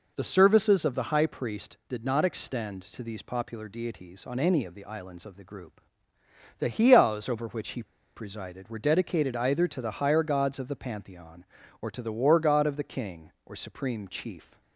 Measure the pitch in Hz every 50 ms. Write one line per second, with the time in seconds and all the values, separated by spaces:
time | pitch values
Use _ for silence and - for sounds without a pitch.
0 | _ _ _ - 123 - - 190 190 202 202 220 - - 202 170 - 143 123 131
1 | 120 - 156 151 156 156 - - 131 113 104 101 - - - _ _ _ 127 113
2 | 113 131 131 147 170 180 - - - - - 120 110 104 98 95 98 - - -
3 | 120 117 113 107 - - 127 123 117 - 120 110 107 104 95 117 117 117 110 -
4 | 92 87 90 101 - - 123 123 143 180 185 151 107 87 85 101 98 - 107 104
5 | 92 92 87 85 - 104 92 98 95 - 107 98 87 80 _ _ _ _ _ _
6 | _ _ _ _ _ _ _ - - - _ _ 143 120 113 - 220 254 262 202
7 | 135 110 107 107 - - 123 107 120 110 - 113 104 - - 123 110 _ _ _
8 | _ _ _ - 110 98 95 110 95 92 90 92 95 98 113 107 113 143 156 180
9 | 180 - - 165 147 135 120 117 120 131 143 147 175 165 - 135 117 110 - -
10 | 143 143 151 160 156 151 143 139 139 139 135 - 127 127 143 _ - 131 110 104
11 | 92 - 92 87 85 82 82 87 - _ _ - - - _ _ - 113 - -
12 | 113 110 107 110 127 143 160 165 156 156 147 151 147 151 139 143 139 - - 143
13 | 113 98 87 82 80 78 _ _ _ - 101 - - 104 _ - 143 131 120 107
14 | 101 92 - - - 120 95 80 - _ _ _ _ _ _